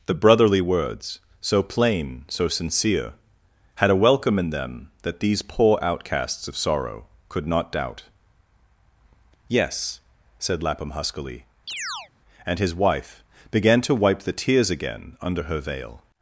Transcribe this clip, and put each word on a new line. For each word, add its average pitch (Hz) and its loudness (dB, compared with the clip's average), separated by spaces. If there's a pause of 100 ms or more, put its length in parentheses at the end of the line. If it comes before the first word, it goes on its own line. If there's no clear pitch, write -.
The 95 0
brotherly 107 6
words, 82 -2 (220)
so 101 2
plain, 85 -2
so - -2
sincere, 80 -2 (640)
had 98 2
a 98 6
welcome 113 4
in 85 -2
them 65 -8 (140)
that - -6
these 104 0
poor 110 4
outcasts - -4
of - -12
sorrow 62 -4 (200)
could 82 -6
not 82 -2
doubt. 67 -6 (1500)
"Yes," - -2 (380)
said 82 -4
Lapham 76 -4
huskily, 69 -10 (1000)
and 87 -4
his 92 -2
wife 85 -2 (300)
began 113 4
to 143 0
wipe 98 2
the 90 -4
tears 123 2
again 62 -8
under 87 -4
her 78 -4
veil. 64 -10 (180)